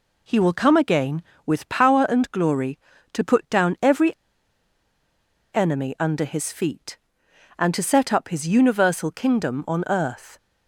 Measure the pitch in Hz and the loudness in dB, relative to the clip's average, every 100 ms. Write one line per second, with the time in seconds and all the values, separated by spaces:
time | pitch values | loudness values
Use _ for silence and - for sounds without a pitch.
0 | _ _ _ 226 180 170 254 320 294 160 | _ _ _ 2 2 2 4 4 2 0
1 | 135 156 _ _ - 156 - - 262 269 | -2 -6 _ _ -4 -4 -4 2 4 4
2 | 269 247 247 196 165 139 131 139 _ _ | 2 0 -2 -2 0 0 -4 -8 _ _
3 | _ - 190 240 _ 208 180 - 254 277 | _ -6 0 0 _ 0 0 2 2 2
4 | 320 - _ _ _ _ _ _ _ _ | 0 -2 _ _ _ _ _ _ _ _
5 | _ _ _ _ _ 226 180 139 135 - | _ _ _ _ _ -2 0 0 -4 -4
6 | 160 151 147 156 - - 170 - - - | -4 -2 -4 -4 -8 -4 -4 -4 -16 -20
7 | _ _ _ _ _ - 175 175 175 277 | _ _ _ _ _ -2 -2 -2 0 0
8 | 254 214 - 160 160 220 254 208 185 170 | 2 -2 -2 -8 0 2 4 4 0 0
9 | 160 - 262 240 156 127 147 165 180 196 | -6 -4 -2 -2 -2 -6 -4 -4 -2 -2
10 | 143 117 - - _ _ | -2 -6 -20 -20 _ _